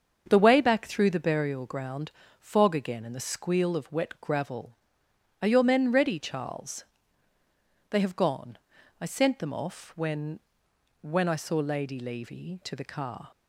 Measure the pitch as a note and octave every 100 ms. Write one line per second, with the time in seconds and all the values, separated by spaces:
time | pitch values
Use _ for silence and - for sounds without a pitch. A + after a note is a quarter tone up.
0 | _ _ - G3+ A3 C4+ A#3+ A3 - -
1 | G3+ E3+ D#3+ D#3 D3 C3+ B2+ C#3 C3 C3+
2 | D3+ _ - _ - G#3+ G#3 D#3+ B2+ A#2
3 | A2+ B2 - - - F3+ F3 E3+ - D#3
4 | - - - D3 C#3+ A#2+ G#2+ _ _ _
5 | _ _ _ _ G3 B3 B3+ C4 B3+ B3+
6 | C#4+ E3 - C3+ B2 - - - - _
7 | _ _ _ _ _ _ _ _ _ G#3
8 | F#3+ - E3+ C3 B2 A2+ _ _ _ _
9 | E3+ - C4+ C4 D#3 A#2+ D#3+ - - -
10 | D#3+ D3+ D3+ D#3 _ _ _ _ _ _
11 | D3+ F3 F3 D#3 - D#3+ D3 D3 C#3 C3
12 | B2 A#2+ A#2 C3 D3+ F#3 - B2+ - -
13 | C3 G#2+ - _